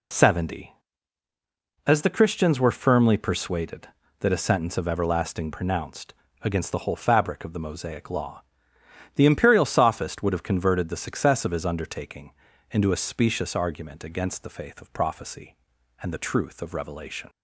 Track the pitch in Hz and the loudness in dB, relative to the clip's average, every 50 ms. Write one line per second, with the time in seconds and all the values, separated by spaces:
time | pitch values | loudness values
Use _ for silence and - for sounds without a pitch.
0 | _ _ - - 151 113 90 87 82 80 - - - - _ _ _ _ _ _ | _ _ 2 4 4 6 6 2 -2 -4 -6 -12 -14 -18 _ _ _ _ _ _
1 | _ _ _ _ _ _ _ _ _ _ _ _ _ _ _ _ _ - 156 147 | _ _ _ _ _ _ _ _ _ _ _ _ _ _ _ _ _ 2 2 2
2 | - 185 - - 220 208 - - 190 170 151 127 127 123 107 - - 135 127 123 | 2 -2 4 4 2 2 4 2 2 2 4 4 2 2 2 2 4 4 6 6
3 | 120 113 107 - - - 90 - - - 90 85 82 - - - - - _ _ | 6 6 4 2 2 -2 -2 -2 -4 -4 -4 -4 -4 -6 -8 -16 -18 -20 _ _
4 | _ _ _ _ - 101 92 - - - 104 87 80 87 - - 82 85 82 85 | _ _ _ _ 0 0 0 0 2 2 2 2 2 -4 -4 -2 -2 -2 -2 0
5 | 85 82 82 85 82 - - - 82 78 73 - 92 90 95 85 78 71 - - | 0 0 0 0 -2 -4 -6 -6 -6 -6 -6 -6 -4 -2 -2 -2 -4 -8 -12 -16
6 | - - - _ _ _ _ _ - 110 95 95 82 - - 87 - 101 85 - | -18 -18 -20 _ _ _ _ _ -6 -2 -2 -2 -2 -2 -6 -6 -4 -6 -6 -2
7 | - - 117 110 101 - 73 - - 85 82 85 80 78 76 - - 82 78 73 | 2 4 4 4 4 0 -6 -10 -12 -10 -8 -8 -8 -8 -10 -10 -10 -10 -10 -10
8 | _ - 76 73 73 69 69 - _ _ _ _ _ _ _ _ _ _ - - | _ -6 -6 -6 -6 -8 -12 -18 _ _ _ _ _ _ _ _ _ _ -20 -20
9 | - _ _ - 139 147 151 - - 240 240 196 147 - - - 127 113 110 - | -20 _ _ 4 6 6 6 6 6 6 6 6 2 2 4 4 4 4 4 0
10 | - - - - - 98 92 87 - - 98 92 87 95 92 90 87 80 80 - | -6 -8 -6 -2 -2 -2 -2 -2 -2 -2 -2 2 2 2 2 2 -2 -4 -6 -10
11 | - - - - - 143 135 - - - 85 82 80 90 85 80 80 - - 80 | -10 -12 -6 0 2 2 2 2 -2 -4 -4 -2 -2 -4 -4 -4 -6 -8 -8 -10
12 | 73 _ - - 73 - _ _ _ _ _ _ _ _ - 110 98 98 90 - | -10 _ -14 -18 -18 -20 _ _ _ _ _ _ _ _ 0 2 2 2 2 0
13 | - - - - 120 113 - - 90 - - 95 87 87 78 - 80 78 73 - | -4 -8 -2 0 0 0 2 -2 -6 -4 -2 -2 -2 -2 -4 -6 -12 -14 -14 -14
14 | - 82 85 92 90 92 - - - 90 - - 76 71 - - - _ _ - | -14 -10 -6 -4 -4 -4 -4 -8 -14 -14 -12 -12 -14 -14 -14 -20 -20 _ _ -2
15 | 82 80 - - - - - - - - _ _ _ _ _ _ _ _ _ _ | -2 -2 -2 -8 -14 -16 -16 -16 -18 -20 _ _ _ _ _ _ _ _ _ _
16 | - 92 82 80 - - - 120 80 69 - - 85 80 85 78 73 76 73 76 | -10 -8 -8 -8 -8 -2 0 -2 -2 -2 -8 -12 -12 -8 -8 -8 -8 -8 -12 -12
17 | 76 71 - - - - _ _ | -12 -12 -14 -14 -14 -16 _ _